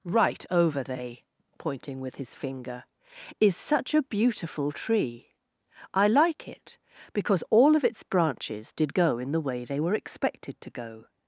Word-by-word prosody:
Right 205 +6 +2
over 170 -6 +3
they," 125 -1 -8 0.3
pointing 135 -3 -6
with 130 -1 -7
his 135 -4 -9
finger 125 -2 -8 0.5
"is 205 -4 +5
such 300 - 0
a 305 - +6
beautiful 205 - -1
tree. 140 - -2 0.6
I 200 +2 +5
like 300 +8 +3
it - - -8 0.3
because 200 -4 +1
all 270 +8 +8
of 300 - +1
its 225 - +1
branches 135 - -1
did 155 -3 -1
go 170 -9 +3
in 130 +3 -5
the 165 - +1
way 125 -5 -4
they 140 +3 -3
were 175 +7 +1
expected - - -4
to - - -12
go. 115 -2 -11
155 Hz, 160 wpm, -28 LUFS, 130-210 Hz, 0.6 s, all